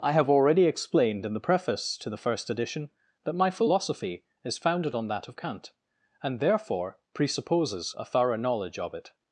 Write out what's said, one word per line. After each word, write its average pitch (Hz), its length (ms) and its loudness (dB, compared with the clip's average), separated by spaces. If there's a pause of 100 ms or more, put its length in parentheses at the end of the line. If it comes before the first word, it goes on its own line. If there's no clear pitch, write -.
I 147 100 2
have 151 160 4
already 143 360 6
explained 110 600 2
in 107 80 -4
the 107 120 -4
preface - 500 0
to - 120 -10
the 107 80 -6
first - 320 -4
edition, 120 400 -4 (340)
that 156 120 -4
my 185 160 2
philosophy 151 720 0 (200)
is 123 140 -4
founded 165 380 -2
on 113 140 -4
that 104 180 -4
of 123 100 -18
Kant, - 360 -10 (520)
and 120 160 -4
therefore 110 580 0 (140)
presupposes 139 880 -2
a 117 60 -10
thorough 123 320 0
knowledge 110 420 -4
of 87 160 -6
it. - 160 -12 (220)